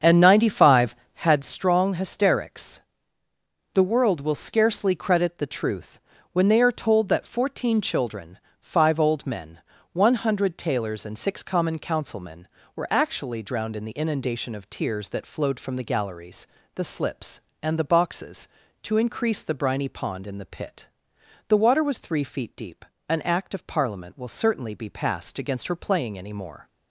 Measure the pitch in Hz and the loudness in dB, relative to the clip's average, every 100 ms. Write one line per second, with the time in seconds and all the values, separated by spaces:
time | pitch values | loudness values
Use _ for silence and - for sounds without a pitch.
0 | 165 170 180 208 233 - 156 127 123 - | 6 8 8 8 4 6 6 8 4 -4
1 | _ - 165 151 - - 185 180 196 175 | _ -2 2 2 0 -2 2 2 2 -2
2 | 190 - 196 123 78 - - - _ _ | -6 2 2 2 -2 -14 -18 -20 _ _
3 | _ _ _ _ _ _ _ 196 185 233 | _ _ _ _ _ _ _ 0 2 2
4 | 240 160 143 147 - 220 220 214 196 185 | 2 0 -2 -4 -2 2 2 2 -2 -2
5 | - 175 170 _ 143 - 143 95 - - | 2 2 2 _ -6 -2 -2 -2 -8 -20
6 | _ _ _ 180 196 226 247 240 226 220 | _ _ _ 2 4 6 4 2 2 2
7 | 190 165 - - 262 - 247 226 - 151 | 4 0 0 -4 -4 -2 0 0 0 -2
8 | 120 104 82 98 _ _ _ 175 156 156 | -2 -6 -12 -20 _ _ _ 2 4 4
9 | 156 156 139 101 80 82 _ _ _ 170 | 2 2 -4 -6 -8 -18 _ _ _ 2
10 | 208 247 226 202 196 - 170 131 110 107 | 2 2 0 0 -2 -2 -2 -2 -2 -6
11 | 107 107 - - - 180 165 160 - 160 | -8 -4 -4 -6 -4 -2 0 -4 -4 -4
12 | 151 101 90 82 92 _ _ - - 220 | -4 -10 -10 -14 -20 _ _ -10 -2 -2
13 | 294 - 127 117 101 117 110 107 110 135 | -2 -4 -6 -6 -4 -4 -4 -6 -8 -4
14 | 160 147 127 117 - 107 - - 143 107 | -4 -2 -2 -4 -6 -10 -12 -6 -4 -4
15 | 101 113 - - 143 135 - 127 123 117 | -4 -8 -8 -2 -2 -2 -6 -8 -2 -2
16 | 101 85 87 - - _ _ - 180 - | -2 -8 -16 -18 -20 _ _ -8 -8 -2
17 | 110 - - - _ _ 156 160 151 170 | -4 -4 -16 -18 _ _ -4 -2 4 4
18 | 175 - 73 92 - _ _ _ - 214 | 2 -4 -14 -14 -20 _ _ _ -2 0
19 | 233 - 233 214 - 139 139 135 139 - | 0 0 -2 -2 -4 -2 0 0 -4 -4
20 | 120 95 98 98 95 - 101 - - _ | -6 -6 -8 -10 -12 -10 -10 -10 -20 _
21 | _ _ _ _ _ 214 226 277 285 262 | _ _ _ _ _ 4 4 4 0 -4
22 | - 156 139 - 117 - 98 - - _ | -2 -2 -2 -4 -8 -8 -12 -12 -20 _
23 | - 160 - 175 - 196 - 165 127 98 | -4 -4 0 -2 -2 -10 -4 -2 -2 -4
24 | 87 117 123 - 220 - 117 104 107 - | -12 -12 -12 0 0 0 -8 -8 -10 -4
25 | 139 90 - - 131 127 - 175 - 185 | -2 -2 -6 -8 -6 -6 -4 -8 -2 -2
26 | 120 98 98 104 90 71 - _ _ | -2 -6 -8 -8 -10 -14 -20 _ _